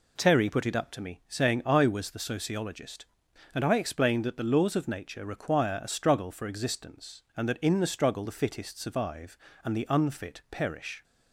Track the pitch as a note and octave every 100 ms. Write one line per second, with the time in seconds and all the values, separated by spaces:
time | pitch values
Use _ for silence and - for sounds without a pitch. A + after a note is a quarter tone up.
0 | _ - F3+ D3+ G#2 C3 A#2 A2+ - -
1 | F#2 E2+ _ - B2+ A#2+ - D3 C#3 G2+
2 | G2+ - - A2 - G#2+ G#2+ - - -
3 | - _ _ _ - C3+ C#3 A3+ - -
4 | B2+ A#2 A#2 - A#2 C#3+ F#3+ F#3+ - G2
5 | - - G2+ G2+ - D#3 A2 G2 - -
6 | D#3+ B2+ F#2 - G#2+ G2+ A#2+ - - -
7 | - - _ - A#2 B2 D#3 F#3+ F3+ -
8 | C3+ G#2+ G#2 - C3 - - - A#2 B2+
9 | G2 D2+ E2+ - - - B2 A2 - C#3+
10 | D3 C#3 F2 - _ - A2+ D2+ - -
11 | _ _ _